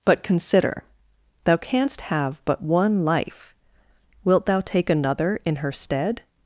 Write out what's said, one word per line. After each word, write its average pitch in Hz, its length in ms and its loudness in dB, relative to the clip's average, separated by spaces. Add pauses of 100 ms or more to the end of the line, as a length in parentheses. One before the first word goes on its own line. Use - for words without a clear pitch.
"But 180 200 2
consider; - 600 2 (600)
thou 165 140 4
canst 262 440 -2
have 147 440 -4
but - 160 -2
one 180 440 0
life. - 480 -4 (720)
Wilt 185 220 2
thou 190 160 0
take 180 280 -2
another 156 560 0
in 156 120 0
her 143 140 -4
stead?" 156 500 -4 (240)